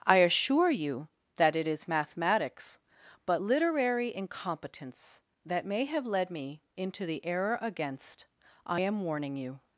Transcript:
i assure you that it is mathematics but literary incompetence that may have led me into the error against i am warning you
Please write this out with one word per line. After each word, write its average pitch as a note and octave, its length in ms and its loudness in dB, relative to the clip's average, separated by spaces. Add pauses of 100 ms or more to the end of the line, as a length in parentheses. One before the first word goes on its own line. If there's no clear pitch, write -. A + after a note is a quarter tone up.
i F#3+ 120 8
assure C4+ 520 4
you D3+ 380 -2 (280)
that D#3 200 6
it D#3+ 120 0
is D#3 200 -2
mathematics E3+ 880 0 (480)
but F3 160 2
literary B3 760 0
incompetence - 1040 -10 (240)
that E3+ 220 -4
may G#3 200 -2
have C#4+ 200 -4
led F#3+ 240 0
me D3 300 -8 (160)
into F#3+ 300 -6
the D#3+ 180 -4
error F#3 360 -2
against D3+ 680 -8 (400)
i F3 160 0
am G3+ 240 0
warning D3 340 -2
you C3+ 240 -8 (180)